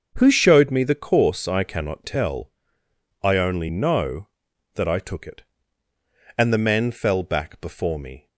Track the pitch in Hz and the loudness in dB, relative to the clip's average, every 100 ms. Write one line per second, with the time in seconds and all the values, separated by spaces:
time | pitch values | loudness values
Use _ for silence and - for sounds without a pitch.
0 | _ - 262 269 190 151 139 131 131 143 | _ 2 4 6 6 6 6 0 -2 -4
1 | - 175 87 - - 95 95 85 76 76 | 0 2 2 0 -4 -4 -4 -6 -8 -10
2 | - 131 98 65 - _ _ _ _ _ | -8 -6 -4 -6 -12 _ _ _ _ _
3 | _ _ 98 98 92 90 82 85 151 147 | _ _ 0 0 0 -2 -4 -2 -2 -2
4 | 71 69 101 _ _ _ _ - 85 90 | -2 -8 -12 _ _ _ _ -6 -2 -4
5 | - 80 - - _ _ _ _ _ _ | -6 -12 -12 -20 _ _ _ _ _ _
6 | _ _ - - 120 110 110 107 120 - | _ _ -10 -2 2 2 2 0 -2 -2
7 | 110 92 87 78 76 - 82 - 90 78 | 0 0 -2 -4 -4 -14 -14 -6 -6 -4
8 | 67 67 _ | -10 -16 _